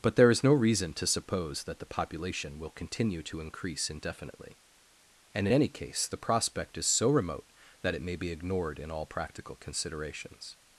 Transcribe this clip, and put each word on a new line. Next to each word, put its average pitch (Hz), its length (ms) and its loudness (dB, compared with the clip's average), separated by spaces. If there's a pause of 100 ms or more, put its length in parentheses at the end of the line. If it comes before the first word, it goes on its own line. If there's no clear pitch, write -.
But 110 140 2
there 123 160 12
is 113 120 4
no 131 80 8
reason 110 420 4
to - 120 -4
suppose 85 580 -2
that - 160 -8
the - 60 -8
population 82 720 -6
will 78 140 -8
continue 90 520 -2
to - 160 -8
increase 78 500 -6
indefinitely, - 680 -10 (760)
and 101 200 0
any 143 160 6
case - 400 -6
the - 80 -6
prospect - 600 -2
is 82 100 -4
so - 220 4
remote 95 420 0 (320)
that 90 120 0
it 73 80 -6
may 87 140 -4
be 85 140 -6
ignored 85 480 -2
in 76 120 -8
all 78 160 -6
practical - 480 -8
considerations. - 1040 -10 (220)